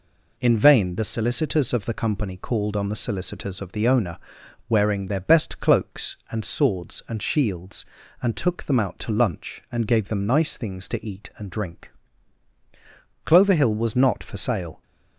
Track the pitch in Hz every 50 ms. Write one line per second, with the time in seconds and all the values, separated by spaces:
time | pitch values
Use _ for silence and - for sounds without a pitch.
0 | _ _ _ _ _ _ _ _ - 123 117 107 110 147 143 117 95 90 90 98
1 | 107 - - 117 110 120 120 - 156 147 - 156 131 - - 113 - - 107 -
2 | - 110 104 - 104 95 92 92 - - 123 107 104 107 101 104 101 98 107 -
3 | - - 104 92 92 - 104 95 - 98 92 - 98 90 - 107 107 120 131 127
4 | 101 87 85 - - - - - - - - - _ _ 113 104 104 107 104 98
5 | 98 95 104 95 92 - 160 156 - - - - - - 135 98 - _ _ -
6 | - - - _ _ - - 110 - - - - 151 123 95 90 85 92 - -
7 | - - 117 104 - - - 156 139 107 92 85 90 92 - - - - - -
8 | - - - - - 117 110 - - 135 - - - - 139 120 104 90 - _
9 | - - 107 107 120 98 80 - - - - - _ _ - 117 113 104 120 113
10 | 101 - 110 101 101 104 123 156 160 - - - 120 101 92 92 - - - 113
11 | - 107 95 90 - - _ - 104 92 - 110 104 85 85 - - - _ -
12 | _ _ _ _ _ _ _ _ _ _ _ _ _ _ - _ _ - - -
13 | _ _ _ _ _ - 156 180 202 196 185 151 143 113 107 107 117 113 - 123
14 | 135 127 95 - - - - - - - 117 98 87 82 - - _ _ _ _
15 | _ _ _